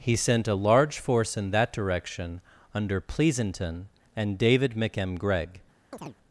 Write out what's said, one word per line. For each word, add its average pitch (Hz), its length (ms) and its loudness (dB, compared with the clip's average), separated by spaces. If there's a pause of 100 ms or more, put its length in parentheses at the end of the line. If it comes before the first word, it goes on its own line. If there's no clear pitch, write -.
He 117 140 2
sent 117 320 2
a 107 80 2
large 113 420 4
force 117 400 0
in 98 140 -4
that 107 200 2
direction 90 720 -4 (320)
under 101 260 -2
Pleasonton 98 840 -2 (300)
and 104 220 -2
David 123 360 4
McM. 101 460 -4
Gregg. 90 420 -2 (680)